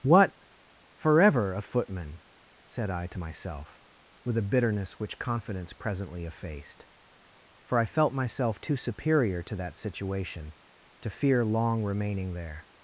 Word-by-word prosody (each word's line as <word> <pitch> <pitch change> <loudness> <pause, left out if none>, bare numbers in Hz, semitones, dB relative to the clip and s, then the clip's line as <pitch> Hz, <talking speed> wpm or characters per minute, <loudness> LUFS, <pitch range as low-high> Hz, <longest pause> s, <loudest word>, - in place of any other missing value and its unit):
"What! 180 +8 +8 0.6
forever 155 - +6
a 100 - -3
footman?" 95 -9 -4 0.4
said 110 -4 -4
I 90 -1 -3
to 90 - -8
myself, 80 -3 -8 0.4
with 120 -2 -1
a 100 -3 0
bitterness 105 -5 +1
which 105 - -6
confidence 105 -7 -4
presently 95 -6 -5
effaced, 80 -3 -10 0.8
for 125 - +1
I 115 - +5
felt 155 +6 +2
myself 125 -4 0
too 145 -3 0
superior 120 - +2
to 95 +4 -7
that 90 -2 -7
situation 95 -6 -5 0.5
to 110 - -4
fear 130 +1 +3
long 115 0 +1
remaining 100 -2 -2
there. 80 -2 -10
105 Hz, 135 wpm, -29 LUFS, 90-120 Hz, 0.8 s, What